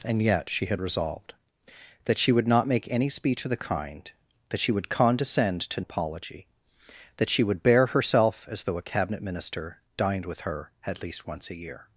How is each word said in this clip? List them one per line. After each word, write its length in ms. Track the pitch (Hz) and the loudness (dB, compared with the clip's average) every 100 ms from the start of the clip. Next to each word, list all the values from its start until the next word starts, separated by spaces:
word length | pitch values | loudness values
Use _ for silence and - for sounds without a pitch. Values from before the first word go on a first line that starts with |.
And 180 | 117 113 | -2 2
yet 280 | 110 90 - | 4 2 0
she 160 | - | -4
had 160 | - 95 | -2 -2
resolved 540 | 92 - 80 73 - - _ _ - - - _ | -2 -2 -2 -6 -16 -20 _ _ -20 -20 -20 _
that 140 | - 113 | -2 2
she 140 | - | 4
would 140 | 120 113 | 4 6
not 200 | 120 127 | 4 4
make 220 | 120 - | -2 0
any 200 | 120 139 | -2 0
speech 360 | - 139 127 | 0 0 -2
of 60 | 127 | -4
the 60 | 120 | -6
kind, 560 | - 80 76 73 - _ _ _ _ | -2 -4 -4 -12 -16 _ _ _ _
that 120 | 107 | -2
she 100 | - | 0
would 180 | 101 - | 0 -2
condescend 720 | - 120 123 - - 107 90 | 4 4 4 4 4 2 0
to 200 | - - | -4 -6
apology, 680 | 95 - 80 80 - - - _ _ _ - - - - | -6 -4 -4 -8 -12 -16 -20 _ _ _ -20 -20 -20 -4
that 140 | 110 | 0
she 140 | - | 2
would 200 | 104 92 | 2 2
bear 220 | 127 120 127 | 4 6 4
herself 580 | 139 - 123 110 - - | 2 4 4 2 0 -6
as 140 | 107 | -4
though 140 | - 87 | -2 -6
a 160 | - | -2
Cabinet 280 | 107 92 107 | -2 -2 -4
Minister 580 | 101 87 - - 80 - _ - | -6 -4 -4 -4 -10 -14 _ -4
dined 300 | 98 98 90 | -2 -2 -6
with 160 | 82 | -8
her 300 | 92 73 73 _ - | -6 -8 -10 _ -10
at 160 | 85 | -8
least 260 | 87 - - | -8 -8 -8
once 220 | 76 - | -10 -10
a 60 | 87 | -10
year. 300 | 85 60 - | -12 -14 -18